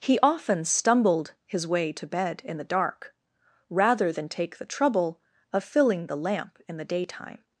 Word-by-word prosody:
He 265 -2 +4
often 250 - +3
stumbled 180 -3 +4
his 180 -4 -4
way 170 -2 0
to - - -11
bed 175 +1 -3
in 160 - -8
the 145 - -7
dark, 185 +4 -2 0.6
rather 200 +1 +4
than 155 -1 -6
take 170 +2 -5
the 255 - -11
trouble 185 - +1 0.3
of 195 0 +1
filling 220 - +2
the 145 - -5
lamp 190 +5 -4
in 170 -2 -10
the 155 - -7
daytime. 175 +2 -7
180 Hz, 175 wpm, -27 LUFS, 165-210 Hz, 0.6 s, He